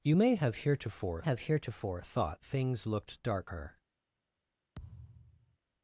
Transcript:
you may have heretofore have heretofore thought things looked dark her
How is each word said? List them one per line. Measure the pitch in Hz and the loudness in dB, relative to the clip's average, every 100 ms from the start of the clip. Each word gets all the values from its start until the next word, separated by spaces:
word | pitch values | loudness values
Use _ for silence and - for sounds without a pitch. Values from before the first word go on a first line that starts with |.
you | 147 165 | 4 6
may | 240 226 | 6 4
have | 139 - | 2 2
heretofore | 147 143 110 - 95 82 | 0 0 -2 -6 -4 -2
have | 160 123 | 0 0
heretofore | - 151 - - 101 87 | 2 0 0 -6 -4 -4
thought | - 123 82 - | -4 0 0 -2
things | - 131 131 123 110 | -6 -2 0 0 -2
looked | 107 - - | -4 -4 -6
dark | 123 98 - | -4 -4 -4
her | 82 69 _ _ _ _ _ _ _ _ _ _ - - - - - - _ _ _ _ _ | -10 -10 _ _ _ _ _ _ _ _ _ _ -16 -14 -16 -20 -20 -20 _ _ _ _ _